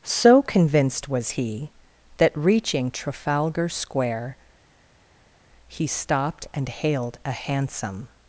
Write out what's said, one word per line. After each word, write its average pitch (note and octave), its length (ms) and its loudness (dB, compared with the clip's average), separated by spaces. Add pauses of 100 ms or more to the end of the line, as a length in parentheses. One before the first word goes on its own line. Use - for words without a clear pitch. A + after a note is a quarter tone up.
So B3 380 6
convinced D3 680 2
was B2 220 -4
he C3 380 -6 (480)
that, - 180 4
reaching D#3 540 0
Trafalgar D3+ 800 -4
Square, B2 680 -4 (1300)
he - 200 -6
stopped C#3+ 680 -4
and C3+ 140 -4
hailed B2 560 -4
a D3 80 -4
hansom. C3+ 800 -6 (180)